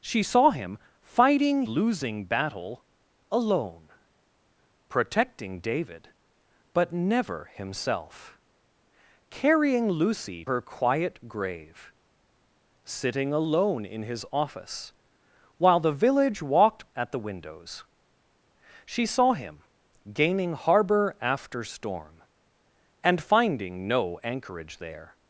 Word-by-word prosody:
She 225 -3 0
saw 250 +8 +7
him - - -7 0.2
fighting 280 +2 +4
losing 135 - -2
battle - - -3 0.5
alone, 160 - -1 1.0
protecting 95 -2 -1
David 115 - -6 0.6
but 175 -1 +1
never 200 +8 -1
himself; 95 -1 -7 0.9
carrying 280 -6 +3
Lucy 160 - -2
her 125 +7 -2
quiet 130 +2 -2
grave; 90 -8 -9 0.9
sitting 135 +2 -3
alone 160 - +1
in 110 +3 -10
his 120 0 -7
office, 145 +1 -5 0.6
while 175 0 +6
the 160 - +2
village 255 - +3
walked 210 +10 +4
at 120 -2 -5
the 135 - -4
windows; 90 -8 -12 1.0
she 240 - -2
saw 250 +3 +4
him, 75 - -10 0.5
gaining 175 - +1
harbor 205 +5 +3
after 125 -2 -3
storm, 80 -7 -10 0.8
and 180 -1 +4
finding 115 - +1
no 90 -9 0
anchorage 90 -10 -9
there. 80 -1 -14
150 Hz, 95 wpm, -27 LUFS, -, 1.0 s, saw